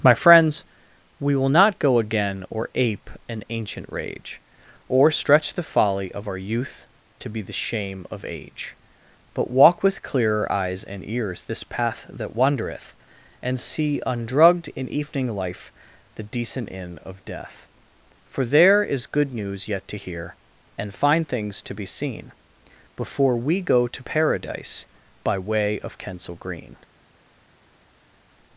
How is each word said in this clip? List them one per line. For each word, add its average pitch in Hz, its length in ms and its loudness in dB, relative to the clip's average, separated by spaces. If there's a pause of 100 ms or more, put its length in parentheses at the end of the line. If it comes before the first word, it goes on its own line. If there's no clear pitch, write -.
My 123 120 8
friends, 165 480 6 (560)
we 143 160 2
will 135 140 2
not 185 280 4
go 131 220 4
again 104 500 -2
or - 240 -4
ape 117 340 -2 (220)
an 113 220 -6
ancient 113 360 -8
rage, - 540 -10 (480)
Or 139 220 4
stretch - 420 2
the - 160 -6
folly 98 460 0
of 104 120 -6
our 95 120 -6
youth 110 480 -4 (320)
to - 100 -10
be 110 140 -6
the - 100 -10
shame 98 560 -6
of - 160 -10
age, - 500 -10 (600)
But - 160 -2
walk 135 320 6
with 196 200 0
clearer 107 480 0
eyes 92 320 -2
and 98 220 -10
ears 107 420 -4
this 113 160 -4
path - 480 -4
that 107 240 -8
wandereth, 117 580 0 (500)
And 127 160 -2
see 147 480 0
undrugged 131 680 4
in 131 140 -4
evening 135 460 -2
life 92 360 -6 (440)
the - 80 -8
decent 120 480 -4
inn 90 340 -10
of 95 180 -12
death; - 440 -12 (600)
For - 160 -4
there 170 380 6
is 135 240 -2
good 147 260 0
news 98 360 -4
yet 98 220 -2
to 107 80 -6
hear 87 380 -8 (440)
and 104 160 -6
fine 156 300 2
things 107 360 -4
to - 140 -10
be 101 100 -6
seen, 120 480 -6 (640)
Before 127 400 2
we 147 240 0
go 123 260 4
to - 160 -10
Paradise 123 840 -2 (400)
by 104 120 2
way 104 460 0
of - 140 -10
Kensal 90 400 -8
Green. - 400 -10 (1800)